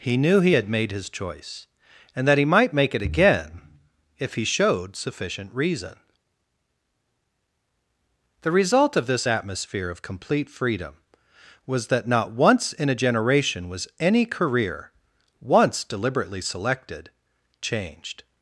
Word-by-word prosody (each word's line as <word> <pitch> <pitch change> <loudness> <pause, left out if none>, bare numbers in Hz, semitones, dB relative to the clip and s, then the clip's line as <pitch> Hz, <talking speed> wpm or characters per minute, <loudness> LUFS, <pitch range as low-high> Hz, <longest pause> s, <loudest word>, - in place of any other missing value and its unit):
He 125 -2 -1
knew 175 +9 +5
he 180 0 +5
had 105 -2 +3
made 110 -2 -1
his 100 -2 -8
choice, - - -11 0.5
and 130 +1 -3
that 145 0 +6
he 145 - +4
might 215 +11 +5
make 140 -2 +1
it - - -2
again 80 +2 +3 0.6
if - - -7
he - - -3
showed 95 +2 +1
sufficient 100 +1 -8
reason. 160 +6 -3 2.4
The 160 - -2
result 250 +10 +4
of 120 - +1
this 125 -1 -1
atmosphere 100 -4 -3
of 85 0 -13
complete 140 +10 -4
freedom 95 - -5 0.7
was 130 -3 -4
that 130 -3 0
not 120 -3 +1
once 230 - +4
in 145 -3 -3
a 135 - +2
generation 125 -4 +1
was 90 0 -8
any 210 +9 +3
career, 125 - -2 0.5
once - - +4
deliberately 95 -2 -4
selected, - - -5 0.5
changed. - - -7
125 Hz, 135 wpm, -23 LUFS, 100-150 Hz, 2.4 s, that